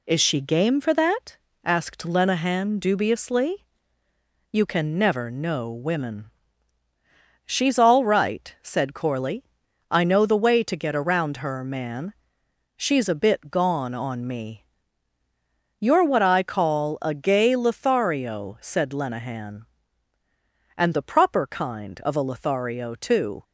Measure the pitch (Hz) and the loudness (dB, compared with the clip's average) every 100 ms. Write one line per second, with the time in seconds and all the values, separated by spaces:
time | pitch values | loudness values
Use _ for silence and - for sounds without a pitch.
0 | - 160 - 147 139 160 214 277 320 311 | 0 0 2 0 0 2 2 2 2 2
1 | 320 440 - - _ _ - 175 - - | 2 0 -6 -20 _ _ -2 -2 -2 -10
2 | 165 175 185 180 175 180 202 208 185 196 | -2 2 2 2 0 -2 -2 -2 -2 0
3 | 214 233 - 247 285 403 _ _ _ _ | 0 -2 -2 -2 -2 -4 _ _ _ _
4 | _ _ _ _ _ 214 208 180 151 165 | _ _ _ _ _ -2 0 0 -2 2
5 | 208 131 120 127 165 147 117 117 139 165 | 2 0 -4 -6 -4 -4 -4 -6 -4 -4
6 | 123 104 107 _ _ _ _ _ _ _ | -4 -8 -14 _ _ _ _ _ _ _
7 | _ _ _ _ - - 262 254 233 247 | _ _ _ _ -10 -2 0 6 8 6
8 | 226 208 101 110 - - - 180 139 - | 6 2 2 -2 -14 -18 -4 -2 -2 -2
9 | 160 131 131 214 _ _ _ _ _ 170 | -2 -2 -2 -6 _ _ _ _ _ 2
10 | 175 196 214 208 233 233 - 165 156 147 | 4 4 4 4 4 2 0 -4 -2 -2
11 | 147 180 151 135 147 131 131 135 120 117 | 0 0 0 -4 -6 -6 -6 -6 -6 -8
12 | 175 - _ _ _ _ _ _ - 277 | -10 -12 _ _ _ _ _ _ 0 2
13 | 196 151 214 - 143 185 180 165 127 123 | 2 2 2 2 -2 0 0 0 -4 -4
14 | 135 123 123 123 110 107 _ _ _ _ | -6 -4 -6 -6 -8 -12 _ _ _ _
15 | _ _ _ _ _ _ _ _ 214 330 | _ _ _ _ _ _ _ _ 2 4
16 | 330 254 190 185 185 - 160 151 147 151 | 4 4 4 4 2 0 0 0 -2 -4
17 | 160 147 185 202 226 254 240 226 269 254 | -4 -2 2 4 4 2 0 0 0 2
18 | 214 143 123 107 101 107 - 180 139 139 | 0 -2 -4 -6 -8 -12 -6 -2 -2 -2
19 | 139 117 123 113 107 104 113 _ _ _ | -4 -6 -8 -10 -10 -14 -18 _ _ _
20 | _ _ _ _ _ _ _ - 170 156 | _ _ _ _ _ _ _ -2 0 0
21 | - 311 359 202 139 - 143 110 101 - | 0 2 4 2 -4 -6 -6 -6 -10 -6
22 | - 147 131 127 156 131 123 120 120 117 | -4 -2 -4 -4 -4 -2 -4 -6 -8 -10
23 | - 233 110 - _ | 0 0 0 -6 _